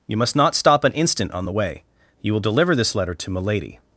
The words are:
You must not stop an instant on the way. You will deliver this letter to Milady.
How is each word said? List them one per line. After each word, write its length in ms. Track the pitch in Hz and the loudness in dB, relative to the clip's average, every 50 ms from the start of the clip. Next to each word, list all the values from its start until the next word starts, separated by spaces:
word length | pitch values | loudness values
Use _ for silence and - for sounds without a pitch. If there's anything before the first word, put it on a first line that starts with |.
| _ | _
You 100 | - 113 | -4 -2
must 180 | 110 120 - - | 0 0 0 2
not 200 | 147 143 165 - | 2 2 2 2
stop 280 | - - 160 147 143 - | 4 4 4 4 6 4
an 100 | 131 - | 0 2
instant 380 | 147 165 165 - - 101 - | 2 -2 0 0 -2 -4 -4
on 160 | - 90 95 | -4 -6 -6
the 60 | 98 | -2
way. 340 | 92 107 104 87 73 - _ _ _ _ _ _ _ _ | -2 -2 -2 -2 -6 -10 _ _ _ _ _ _ _ _
You 120 | - 104 107 | -4 -2 -2
will 60 | 110 | 0
deliver 360 | 104 110 104 135 175 180 165 | 0 0 2 2 2 2 2
this 200 | 123 110 - - | 0 0 0 0
letter 180 | 107 92 87 87 | -2 -4 -4 -6
to 140 | - - 101 | -8 -8 -6
Milady. 500 | 92 92 92 104 107 101 76 50 50 - _ _ _ | -6 -4 -2 -2 -2 -2 -4 -8 -16 -20 _ _ _